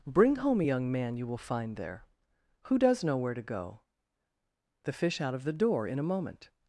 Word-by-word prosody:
"Bring 240 - +6
home 260 -5 +2
a - - +3
young 130 -3 +1
man 120 -2 -2
you 120 0 -5
will 120 0 -5
find 115 -2 -5
there, 100 - -10 0.6
who 265 0 +3
does 250 -6 +5
know 145 -5 +1
where 125 -1 -2
to 120 - -8
go." 90 -4 -8 1.0
The - - -4
fish 170 +1 0
out 130 -3 -2
of 130 0 -6
the 155 +1 -2
door 220 +7 +2
in 135 +2 -3
a - - -1
moment. 185 0 -4
135 Hz, 215 wpm, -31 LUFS, 120-190 Hz, 1.0 s, Bring